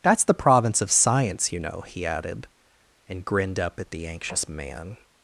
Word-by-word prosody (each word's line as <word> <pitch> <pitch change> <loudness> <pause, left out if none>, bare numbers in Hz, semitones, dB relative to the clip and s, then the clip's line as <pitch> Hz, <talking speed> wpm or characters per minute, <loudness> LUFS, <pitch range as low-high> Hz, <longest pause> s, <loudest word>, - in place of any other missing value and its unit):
That's 220 0 +5
the 205 - +4
province 120 - +4
of 105 - -4
science, 130 -11 +3
you 85 - -7
know," 85 +1 -10
he - - -10
added, - - -7 0.6
and 90 -1 -12
grinned 95 -2 -2
up 85 -1 -5
at - - -11
the 80 +1 -10
anxious 80 0 -4
man. 70 -5 -13
95 Hz, 185 wpm, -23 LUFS, 85-120 Hz, 0.6 s, That's